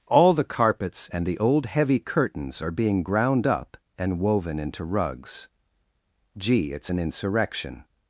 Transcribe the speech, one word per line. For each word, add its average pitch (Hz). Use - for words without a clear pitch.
All 170
the 135
carpets -
and 87
the 90
old 127
heavy 139
curtains 80
are 82
being 98
ground 110
up 76
and 90
woven 90
into 76
rugs. 80
Gee, 95
it's 73
an 90
insurrection! 82